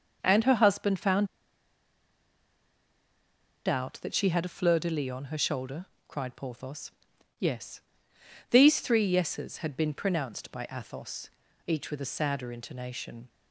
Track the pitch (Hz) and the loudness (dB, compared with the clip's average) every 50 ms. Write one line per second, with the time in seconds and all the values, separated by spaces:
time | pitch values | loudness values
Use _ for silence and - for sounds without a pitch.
0 | _ _ _ _ - 190 196 220 220 254 254 202 226 202 190 - - 202 196 - | _ _ _ _ 0 2 2 4 4 4 4 6 6 6 6 4 0 0 0 2
1 | - 196 185 196 208 - _ _ _ _ _ _ _ _ _ _ _ _ _ _ | 2 2 2 2 0 -2 _ _ _ _ _ _ _ _ _ _ _ _ _ _
2 | _ _ _ _ _ _ _ _ _ _ _ _ _ _ _ _ _ _ _ _ | _ _ _ _ _ _ _ _ _ _ _ _ _ _ _ _ _ _ _ _
3 | _ _ _ _ _ _ _ _ _ _ _ _ _ 190 147 131 127 - - - | _ _ _ _ _ _ _ _ _ _ _ _ _ 0 0 0 -2 -4 -8 -8
4 | - 175 - - - 190 160 180 170 175 - - - 170 170 165 151 170 165 151 | -8 -6 -2 0 0 2 2 0 -2 -2 -6 0 2 2 2 2 0 -2 -2 -2
5 | 139 127 127 131 143 123 151 151 - - 151 131 131 127 135 165 185 _ _ _ | -2 -4 -6 -6 -6 -6 -4 -4 -2 -2 -2 -2 -4 -6 -8 -8 -10 _ _ _
6 | _ _ - 147 131 127 - - 139 127 117 - - 131 147 - - - _ _ | _ _ -6 -6 -6 -6 -6 -8 -8 -8 -8 -10 -12 -12 -10 -12 -14 -16 _ _
7 | _ _ _ _ _ _ _ _ 202 160 123 110 - - - - _ _ _ _ | _ _ _ _ _ _ _ _ -2 -2 -2 -4 -10 -16 -18 -20 _ _ _ _
8 | _ _ _ _ - - - - - _ - 247 277 302 - - - - 240 220 | _ _ _ _ -20 -20 -20 -20 -4 _ 8 10 10 10 8 4 0 2 2 2
9 | 214 190 180 180 170 - - - 131 131 - - - 156 135 160 160 151 139 - | 4 4 2 2 2 0 -4 -6 -8 -8 -8 -6 -6 -4 0 0 0 0 0 -2
10 | - 196 180 160 139 120 104 - - - - 123 123 - 127 127 117 - - 127 | -2 0 0 0 -2 -4 -6 -12 -14 -10 -10 -10 -8 -8 -8 -10 -8 -8 -10 -12
11 | 120 - - - - - _ _ _ _ _ _ _ - 160 147 - - 147 135 | -10 -10 -12 -12 -14 -16 _ _ _ _ _ _ _ -4 -4 -4 -2 -8 -6 -6
12 | 139 - - - 156 143 139 131 131 123 120 117 117 - 127 127 123 127 123 - | -6 -8 -4 -2 -2 0 0 -2 -4 -6 -8 -8 -10 -10 -10 -8 -8 -8 -8 -10
13 | - - 120 117 117 120 _ _ _ _ | -10 -10 -12 -12 -14 -16 _ _ _ _